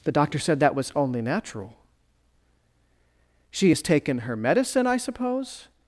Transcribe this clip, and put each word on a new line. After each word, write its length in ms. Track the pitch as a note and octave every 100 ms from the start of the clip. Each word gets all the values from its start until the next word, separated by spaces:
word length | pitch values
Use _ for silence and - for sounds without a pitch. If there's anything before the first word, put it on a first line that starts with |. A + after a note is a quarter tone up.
The 80 | -
doctor 280 | C#3+ D3 D3
said 200 | - D3
that 160 | C#3+
was 160 | C3+ C3
only 260 | - C3+ B2
natural." 560 | A#2 F3+ - A2 G#2 - _ _ _ _ _ _ _ _ _ _ _ _ _ _ _ _ _
"She 220 | - F#3+
has 120 | D#3
taken 380 | - D3+ - B2
her 160 | A#2
medicine, 520 | A2 A#2 G3+ C4 C4 B3
I 100 | B3
suppose?" 720 | B3+ B3 B3 C4 C4 - - _